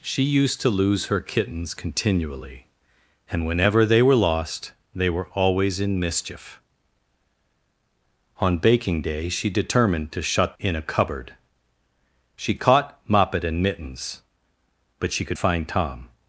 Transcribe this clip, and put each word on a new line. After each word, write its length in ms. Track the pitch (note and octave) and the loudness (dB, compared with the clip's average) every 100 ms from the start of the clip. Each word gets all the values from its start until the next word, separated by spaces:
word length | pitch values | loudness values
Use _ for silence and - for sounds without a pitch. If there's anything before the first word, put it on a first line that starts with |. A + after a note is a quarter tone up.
She 200 | - - | -6 -2
used 360 | C#3 C#3+ C#3 - | 2 2 2 0
to 80 | C3 | 0
lose 360 | G2 G2 G2+ | 2 2 2
her 160 | - G2 | 0 -2
kittens 520 | - - G2+ E2 E2+ | 0 -2 -2 -6 -8
continually, 920 | - E2+ - G#2+ F#2 D#2 C2+ C2 C2 _ _ _ _ _ _ _ | -6 -6 -2 2 2 0 -8 -12 -16 _ _ _ _ _ _ _
and 160 | E2+ | -4
whenever 400 | E2 E2+ G2+ G#2+ | -2 0 2 2
they 160 | G#2+ A2+ | 4 4
were 140 | C3 | 4
lost 560 | C3 F2+ D#2+ E2 - - _ _ | 4 2 0 -4 -10 -14 _ _
they 140 | F#2 F2+ | -4 -2
were 200 | E2+ F2 | -2 -4
always 460 | G2 F#2+ F#2 G2 F#2 | 0 2 2 0 -2
in 200 | G2+ F#2+ | -2 -2
mischief! 600 | F2 - - - - - _ _ _ _ _ _ _ _ _ _ _ _ _ _ _ _ _ - | -2 -4 -6 -14 -18 -20 _ _ _ _ _ _ _ _ _ _ _ _ _ _ _ _ _ -2
On 200 | F#2 F2 | 0 4
baking 440 | A2+ A#2+ G2+ E2 | 4 2 0 -2
day 280 | D#2 D#2 F2 | -2 -4 -6
she 200 | - G#2+ | -4 -2
determined 640 | F#2+ - B2+ A2+ E2 D#2 | -2 0 2 2 0 -4
to 100 | - | -8
shut 360 | D#2+ - F2+ - | -4 0 0 0
in 160 | G2+ | -4
a 80 | D#2+ | -2
cupboard. 520 | D#2 - - C#2 B1+ - _ _ _ _ _ _ _ _ _ | -2 0 0 -2 -12 -20 _ _ _ _ _ _ _ _ _
She 200 | - - | -8 -4
caught 440 | G#2 - C3+ C#3+ - - | 2 4 4 2 -16 2
Moppet 380 | G#2 F#2 F2 | 4 4 0
and 180 | E2 E2 | -2 0
Mittens, 580 | F#2+ E2+ C#2 C2 - - _ _ _ _ _ _ _ _ | 0 -2 -10 -10 -12 -14 _ _ _ _ _ _ _ _
but 140 | F2+ | -4
she 120 | - | -4
could 140 | - - | -4 0
find 320 | F#2+ E2+ D#2+ | 0 0 -2
Tom. 420 | G2 D#2+ B1 B1+ _ | -2 -2 -6 -18 _